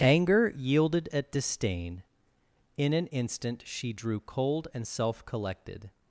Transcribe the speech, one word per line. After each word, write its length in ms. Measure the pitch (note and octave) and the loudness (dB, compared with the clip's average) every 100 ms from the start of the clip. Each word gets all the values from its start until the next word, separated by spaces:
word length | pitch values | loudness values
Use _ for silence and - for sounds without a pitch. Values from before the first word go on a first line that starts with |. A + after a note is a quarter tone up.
Anger 500 | C3 D#3+ F3 G#3 A#3 | 6 6 6 4 4
yielded 540 | C#3 C3 C#3+ D#3+ E3+ D#3+ | 0 2 4 4 2 0
at 180 | D3 C#3 | -4 -2
disdain. 680 | C#3 - - G#2+ F2 F2 F2+ - _ _ _ _ _ _ | -2 -2 -2 -2 -2 -6 -10 -16 _ _ _ _ _ _
In 160 | - C#3+ | -2 0
an 140 | D#3+ F3 | 0 0
instant 540 | C3+ A#2 - A#2+ A#2+ - | -4 -4 -4 -6 -6 -10
she 260 | - A#2+ | -6 -6
drew 260 | G#2 A2+ G#2+ | -4 -2 -4
cold 480 | - - C3+ D#3 D#3+ | -4 -2 0 -2 -4
and 140 | B2 A2+ | -10 -8
self 360 | - A2+ A2+ | -2 -2 -2
collected. 680 | - A#2 G2 F#2 - F#2 G#2 _ _ | -8 -6 -4 -6 -12 -14 -16 _ _